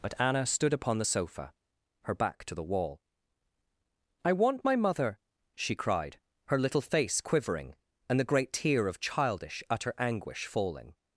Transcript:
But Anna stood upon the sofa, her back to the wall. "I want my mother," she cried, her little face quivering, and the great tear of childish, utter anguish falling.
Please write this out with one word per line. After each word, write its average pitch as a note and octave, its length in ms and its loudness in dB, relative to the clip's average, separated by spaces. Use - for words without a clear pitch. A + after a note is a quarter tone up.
But - 180 -4
Anna C3 260 4
stood D3 280 2
upon A#2+ 240 0
the A2 80 0
sofa, E2 500 -2
her G#2 120 -2
back - 300 -2
to - 100 -10
the E2 80 -6
wall. E2+ 380 -2
"I F3 100 4
want B3 300 2
my C4+ 120 4
mother," D#3+ 440 0
she - 200 -4
cried, E2 440 -2
her C#3 140 2
little C3+ 220 2
face - 400 0
quivering, E2+ 540 -2
and B2+ 120 2
the C3 40 2
great C3+ 300 2
tear B2+ 340 2
of F2+ 140 -4
childish, A2 720 -2
utter A#2 280 -2
anguish A#2 480 -4
falling. D#2 480 -4